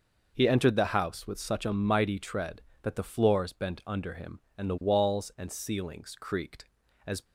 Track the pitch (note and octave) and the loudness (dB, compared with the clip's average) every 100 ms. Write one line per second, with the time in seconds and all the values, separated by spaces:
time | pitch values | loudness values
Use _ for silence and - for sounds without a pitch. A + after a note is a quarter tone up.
0 | _ _ _ - B2 B2+ C3 G#2+ G2 G#2 | _ _ _ 2 4 6 4 4 2 0
1 | E2+ - - G2 - G#2+ G#2+ G2+ G2+ G#2+ | -2 -6 -10 -10 -4 -4 0 0 2 4
2 | G#2 G2 - G#2+ E2+ - - _ A2 - | 2 -2 -6 -6 -6 -10 -20 _ -6 -6
3 | F#2+ - A2 G2+ F2+ - F#2+ E2+ - G2+ | -8 4 4 4 0 -4 -6 -6 -6 -6
4 | F2+ E2+ E2+ E2+ _ - G2 F2+ F#2 G2+ | -6 -10 -12 -14 _ -8 -4 0 4 4
5 | G2+ G2+ - - F2+ - - G2+ F2+ - | 4 2 -6 -12 -10 -8 -6 -4 -4 -10
6 | - - - F#2+ D#2 - - _ _ _ | -16 -16 -4 -4 -4 -14 -20 _ _ _
7 | - F#2+ _ | -8 -8 _